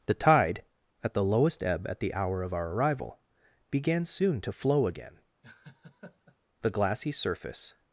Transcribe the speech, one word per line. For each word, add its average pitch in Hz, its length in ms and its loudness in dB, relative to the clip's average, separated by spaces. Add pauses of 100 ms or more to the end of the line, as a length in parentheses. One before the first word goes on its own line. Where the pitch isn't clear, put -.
The 107 80 2
tide, 110 480 4 (400)
at 110 100 -4
the 101 100 2
lowest 110 400 2
ebb 90 240 -2
at - 120 -6
the - 140 -2
hour 95 280 -2
of 90 120 -4
our 85 180 -4
arrival, 127 480 -2 (500)
began 165 360 0
soon 170 360 0
to - 100 -4
flow 135 360 2
again. 69 320 -8 (1400)
The 110 80 0
glassy 101 420 0
surface - 640 -6 (180)